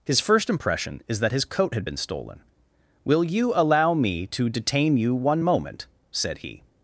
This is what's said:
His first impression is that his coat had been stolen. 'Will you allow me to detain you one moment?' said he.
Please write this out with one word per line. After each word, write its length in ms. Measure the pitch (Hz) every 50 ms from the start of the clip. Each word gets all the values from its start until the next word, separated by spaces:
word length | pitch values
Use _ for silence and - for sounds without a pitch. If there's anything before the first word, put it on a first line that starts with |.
| _
His 160 | - 139 -
first 300 | - - 214 220 - -
impression 520 | 208 151 - 98 82 - - 82 73 - -
is 120 | - 117 101
that 120 | 113 110
his 140 | 123 139 135
coat 280 | - - - 196 180 -
had 120 | 110
been 140 | 92 - 73
stolen. 440 | 69 - - 87 71 55 53 50 - _ _ _ _ _ _ _ _ _ _ _ _ _
'Will 200 | 135 143 165 175
you 280 | 165 175 220 240 247 -
allow 400 | - 160 156 156 151 160 165 170
me 320 | 156 123 101 87 82 92
to 240 | - - - 123 117
detain 480 | 113 120 113 - - 143 147 156 147
you 180 | 120 110 120 127
one 280 | 127 127 143 151 165
moment?' 460 | 165 175 170 110 73 - - - - - _ _ _ _
said 280 | - - - 85 76 -
he. 240 | - 69 53 - - _ _ _